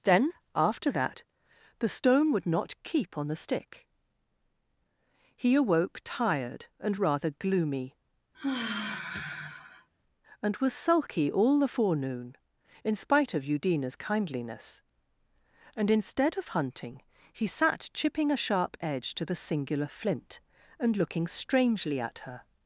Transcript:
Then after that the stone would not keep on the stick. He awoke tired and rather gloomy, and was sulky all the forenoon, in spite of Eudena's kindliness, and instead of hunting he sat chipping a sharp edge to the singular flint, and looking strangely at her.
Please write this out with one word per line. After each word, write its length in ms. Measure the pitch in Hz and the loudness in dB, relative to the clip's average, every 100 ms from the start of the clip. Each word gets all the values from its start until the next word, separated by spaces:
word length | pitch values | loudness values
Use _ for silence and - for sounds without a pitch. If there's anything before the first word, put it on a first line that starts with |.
Then 280 | - 185 285 - _ | 6 4 4 -2 _
after 360 | 151 165 233 294 | 0 0 2 -2
that 320 | 185 131 - _ _ _ _ _ _ | 0 -2 -4 _ _ _ _ _ _
the 100 | 220 | -2
stone 420 | - 254 269 311 | 2 4 6 4
would 140 | 220 | 2
not 300 | 175 165 - - | 2 0 -2 -12
keep 340 | - 320 202 - | -2 -2 -2 -4
on 100 | 147 | -4
the 80 | |
stick. 520 | 151 - 262 - - _ _ _ _ _ _ _ _ _ _ _ _ _ _ _ | -4 -2 -4 -4 -20 _ _ _ _ _ _ _ _ _ _ _ _ _ _ _
He 200 | _ 247 | _ 4
awoke 460 | 269 240 165 175 - | 4 6 4 2 -4
tired 640 | - - 226 147 123 127 - _ | -12 -2 0 2 -2 -8 -16 _
and 200 | 208 202 | -4 0
rather 320 | 180 143 160 | 2 2 -2
gloomy, 680 | - 190 190 156 135 131 _ _ _ _ - 277 254 226 208 208 208 - - 160 160 151 - - - _ _ _ _ _ - | -2 0 2 2 -2 -6 _ _ _ _ -6 -4 -4 -4 -6 -6 -8 -8 -10 -10 -10 -12 -16 -20 -20 _ _ _ _ _ -4
and 140 | 214 202 | -4 0
was 160 | 262 | 0
sulky 560 | - - 330 - - 143 | 0 2 2 2 0 0
all 300 | - 233 285 | 4 4 4
the 80 | 277 | 2
forenoon, 680 | - 208 156 135 123 123 - _ _ _ - | 2 2 2 -2 -6 -10 -16 _ _ _ -6
in 120 | 214 214 | -4 -4
spite 380 | - 285 277 | 2 2 2
of 100 | 156 | -2
Eudena's 520 | 135 147 190 160 131 - | -2 0 2 0 -2 -8
kindliness, 880 | - 214 185 127 117 110 - - _ _ _ _ _ _ _ _ - - | -2 -2 -2 -6 -8 -10 -12 -16 _ _ _ _ _ _ _ _ -14 -2
and 140 | 208 | 2
instead 480 | 220 - - 285 381 | 2 2 0 0 0
of 100 | - | -4
hunting 540 | 175 135 - 120 120 _ _ - | -2 -2 -6 -12 -14 _ _ -20
he 140 | - - | -6 -4
sat 440 | - 320 - - | 0 0 0 -8
chipping 380 | - 302 - 294 | -4 -2 0 0
a 40 | 277 | 0
sharp 400 | - 196 180 - | 0 0 0 -4
edge 340 | 160 135 - | -4 -4 -4
to 120 | - 156 | -6 -4
the 100 | - | -4
singular 520 | - 151 135 147 147 | -2 -2 0 -2 -4
flint, 520 | - 214 127 _ - _ _ _ - | -4 -2 -2 _ -20 _ _ _ -2
and 160 | 240 208 | 0 2
looking 320 | 170 170 165 | 0 0 -2
strangely 720 | - - 262 254 214 156 139 | -4 0 2 2 0 -2 -2
at 200 | 117 - | -4 -8
her. 220 | - 123 _ _ | -14 -14 _ _